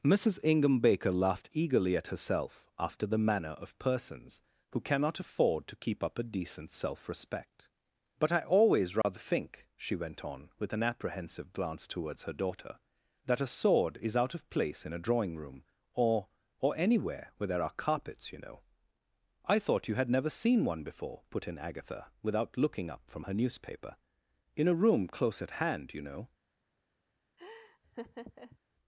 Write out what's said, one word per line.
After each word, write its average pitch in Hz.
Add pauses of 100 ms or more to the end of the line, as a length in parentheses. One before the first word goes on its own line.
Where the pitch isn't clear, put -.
Missus 190
Ingham 143
Baker 110
laughed 92
eagerly 120
at 82
herself, -
after -
the 107
manner 104
of -
persons 123 (300)
who 117
cannot 147
afford 90
to -
keep -
up -
a 120
decent 92
self -
respect. - (480)
"But 156
I 170
always 151
rather 104
think," -
she -
went 82
on, 71
with 104
an 107
apprehensive 92
glance 80
towards -
her -
daughter, - (480)
"that 127
a -
sword 110
is 110
out 123
of -
place 85
in 78
a 85
drawing 98
room, 69 (280)
or 113 (300)
or 143
anywhere 160
where 104
there 90
are 80
carpets, -
you -
know." - (840)
"I 214
thought -
you 107
had 123
never 131
seen 226
one 82
before," 73
put -
in 85
Agatha, - (140)
without 107
looking 117
up -
from -
her 95
newspaper. - (580)
"In 160
a 175
room 165
close -
at -
hand, 123
you 78
know." 71 (2500)